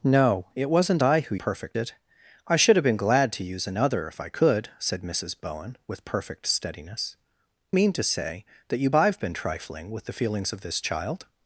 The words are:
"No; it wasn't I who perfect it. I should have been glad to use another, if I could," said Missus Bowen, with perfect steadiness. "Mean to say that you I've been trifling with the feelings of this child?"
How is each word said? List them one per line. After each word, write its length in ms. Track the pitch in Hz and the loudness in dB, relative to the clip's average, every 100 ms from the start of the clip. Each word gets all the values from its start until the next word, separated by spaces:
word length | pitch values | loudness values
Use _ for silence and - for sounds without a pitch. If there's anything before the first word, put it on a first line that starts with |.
"No; 440 | 139 135 131 98 - | 4 6 6 2 -4
it 160 | - 139 | -6 2
wasn't 320 | 165 180 170 | 2 4 4
I 180 | 131 156 | 4 4
who 160 | - 98 | 0 -4
perfect 420 | - 98 - 110 | -4 -6 -6 -4
it. 160 | 117 - _ _ - _ - | -6 -10 _ _ -20 _ -2
I 120 | 165 | 2
should 180 | - 196 | 6 6
have 80 | |
been 140 | 143 110 | 6 2
glad 340 | 101 131 131 | 4 4 4
to 100 | - | -2
use 240 | 92 92 - | -8 -6 -4
another, 400 | 95 135 104 78 | 0 0 0 -4
if 100 | - | -8
I 80 | - | -10
could," 400 | - 165 107 - - | 2 4 4 -2 -8
said 240 | - 87 | -6 -4
Missus 320 | 87 85 87 | -6 -6 -8
Bowen, 440 | - 90 78 95 127 - | -10 -8 -8 -10 -14 -10
with 160 | 98 | -10
perfect 420 | - 104 - - | -4 -4 -4 -8
steadiness. 720 | - - 87 80 85 104 - - _ _ _ _ _ | -4 -4 -4 -10 -12 -10 -10 -12 _ _ _ _ _
"Mean 220 | 185 208 | 2 2
to 100 | 180 | 2
say 420 | - - 80 87 - - _ | -2 -2 -4 -8 -14 -20 _
that 100 | 120 | 0
you 100 | 135 | 4
I've 240 | 151 196 - | 4 4 2
been 160 | 90 | -4
trifling 560 | 90 - 82 - 78 87 | -4 -4 -6 -8 -10 -8
with 140 | 110 | -8
the 80 | - | -10
feelings 400 | - 113 107 95 | -2 -2 0 -4
of 80 | 98 | -6
this 200 | 85 - | -8 -6
child?" 460 | - 80 92 175 - _ | -4 -4 -4 -8 -10 _